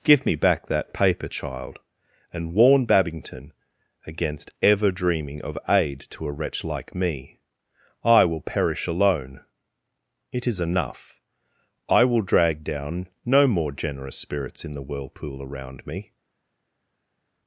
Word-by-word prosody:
Give 150 -3 +6
me - - +2
back - - +2
that - - -2
paper, - - +2
child, 65 0 -7 0.5
and 85 -1 -5
warn 130 +5 +7
Babington 80 - 0 0.5
against 80 -2 -4
ever 105 -1 +5
dreaming 80 -6 -2
of - - -6
aid 70 -1 +2
to 80 - -9
a 75 - -2
wretch 75 +2 -5
like - - -6
me. 85 -8 -3 0.6
I 115 0 +7
will 80 -2 -2
perish - - -1
alone! 80 -7 +1 0.9
It 125 0 -4
is 115 -7 0
enough! 85 -4 -3 0.7
I - - +6
will 120 -2 +2
drag 85 -5 +2
down 75 +5 -5 0.2
no 140 +3 +6
more 85 - +1
generous 70 -1 -6
spirits 75 -1 -5
in - - -7
the 70 -1 -7
whirlpool 70 0 -8
around 65 -1 -10
me." 95 +8 -8
80 Hz, 135 wpm, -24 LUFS, 70-95 Hz, 0.9 s, warn